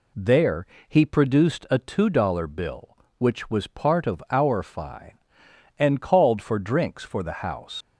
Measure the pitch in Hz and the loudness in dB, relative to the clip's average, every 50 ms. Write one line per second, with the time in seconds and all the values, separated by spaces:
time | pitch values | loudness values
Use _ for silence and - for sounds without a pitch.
0 | _ _ _ 104 95 104 123 151 170 120 78 80 90 _ - - _ _ - 151 | _ _ _ -6 2 4 4 4 4 2 0 -4 -8 _ -18 -20 _ _ 2 2
1 | 156 - - 151 143 127 131 143 165 165 - - - - 131 123 _ - - - | 2 4 2 2 2 4 4 4 4 2 0 -4 -4 -2 -2 -2 _ -4 -2 0
2 | 208 226 170 127 107 95 90 87 82 76 76 87 87 78 - - - _ _ _ | 0 2 2 2 2 2 0 -2 -4 -6 -6 -6 -6 -6 -8 -10 -16 _ _ _
3 | _ _ _ _ 123 120 117 - - - 113 104 - - _ - - 147 165 175 | _ _ _ _ 0 0 0 -2 -8 -4 -4 -4 -4 -6 _ -4 -2 0 0 0
4 | 156 120 92 80 - _ 127 131 147 143 120 95 - - - 175 160 139 120 110 | -2 -4 -6 -6 -8 _ -2 0 0 0 -2 -4 -6 -8 -10 -12 -10 -10 -12 -16
5 | - - _ _ _ _ _ _ - - - _ _ _ _ _ 147 143 143 139 | -18 -20 _ _ _ _ _ _ -20 -20 -20 _ _ _ _ _ 2 2 2 0
6 | - - 185 185 165 123 113 104 - - 110 107 95 98 123 170 156 95 - - | 0 2 4 4 6 4 2 0 -2 -4 -4 -4 -2 -2 -2 -2 -2 -4 -6 -12
7 | - - - 104 90 82 80 - - 92 139 120 - - - - - _ _ | -16 -8 -8 -6 -6 -6 -8 -8 -8 -8 -8 -10 -12 -14 -16 -16 -16 _ _